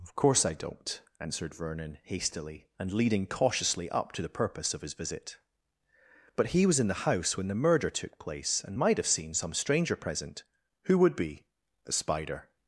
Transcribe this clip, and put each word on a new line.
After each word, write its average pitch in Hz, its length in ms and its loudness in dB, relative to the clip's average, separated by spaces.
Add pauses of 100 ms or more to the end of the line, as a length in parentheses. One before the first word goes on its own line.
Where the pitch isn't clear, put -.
Of - 120 -20
course 135 300 4
I 82 80 0
don't," - 480 -10 (180)
answered 80 340 -6
Vernon 80 500 -8
hastily 78 640 -6 (120)
and 95 120 -4
leading 107 360 2
cautiously 87 640 0
up - 220 -2
to - 80 -6
the 80 80 -6
purpose - 440 -4
of 76 80 -8
his 76 120 -8
visit; - 440 -10 (960)
"but 113 120 2
he 180 180 4
was 165 140 6
in 113 80 4
the - 180 -2
house 101 320 2
when 95 100 -2
the 98 80 -2
murder 131 340 4
took - 280 -6
place - 460 -4
and 98 160 -6
might 190 200 2
have 87 100 -2
seen 80 280 -2
some 82 180 -4
stranger 151 440 0
present - 480 -8 (380)
who 185 160 4
would 175 180 6
be 78 300 -4 (380)
The - 80 -6
Spider." 76 560 -2 (180)